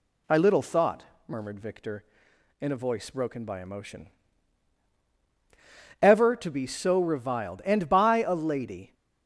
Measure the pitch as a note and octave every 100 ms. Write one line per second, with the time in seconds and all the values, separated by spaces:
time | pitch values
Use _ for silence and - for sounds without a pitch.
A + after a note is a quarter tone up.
0 | _ _ _ D#3 F#3+ F3 - E3 D#3+ F2
1 | - _ - B2 G#2 G2+ G#2+ - A2+ G#2
2 | _ _ _ _ _ _ C#3+ C3 B2 A2
3 | - C3 A#2+ A#2+ G#2+ F#2+ F#2 G2+ G2 -
4 | E2 _ _ _ _ _ _ _ _ _
5 | _ _ _ _ _ _ - - - -
6 | F#3+ G#3+ A#3 A#3+ F3 C#3 B2+ - F#3 F#3
7 | F3 D3 B2 A#2+ G2 F#2 F#3+ G#3+ D#3 F#3
8 | A3 A3+ G#3+ F3 D#3 C#3+ A2+ F2+ F#2+ _
9 | _ _